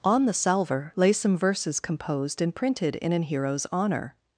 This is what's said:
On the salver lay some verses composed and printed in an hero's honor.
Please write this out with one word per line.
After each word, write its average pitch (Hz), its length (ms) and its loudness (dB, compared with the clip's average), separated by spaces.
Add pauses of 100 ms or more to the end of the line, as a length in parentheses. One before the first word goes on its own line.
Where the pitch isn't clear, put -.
On 254 220 4
the 226 80 2
salver 160 600 0
lay 185 160 6
some 196 260 2
verses 185 440 0
composed 143 600 -4
and 170 140 0
printed 247 400 -2
in - 160 -4
an 170 120 2
hero's 139 500 -2
honor. 175 420 -2 (220)